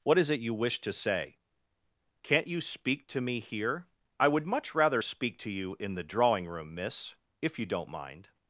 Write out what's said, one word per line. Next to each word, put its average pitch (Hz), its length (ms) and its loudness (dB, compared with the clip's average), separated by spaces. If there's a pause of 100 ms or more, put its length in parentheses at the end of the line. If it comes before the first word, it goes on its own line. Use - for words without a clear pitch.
What 151 140 6
is 160 120 4
it 147 100 2
you 117 140 -2
wish 113 280 0
to 101 120 -4
say? 90 440 -2 (840)
Can't 151 240 2
you 170 140 -4
speak - 460 -4
to 135 140 -4
me 123 180 -2
here?"" 117 480 -6 (300)
I 143 100 6
would 151 180 2
much 233 280 -4
rather 151 280 4
speak - 400 -4
to 113 100 -6
you 95 300 -4
in 98 140 -2
the 90 100 -4
drawing 101 440 4
room, 82 260 -8
miss, 90 400 -6 (280)
if 156 180 -4
you 110 60 -2
don't 90 240 -4
mind." 76 400 -12 (200)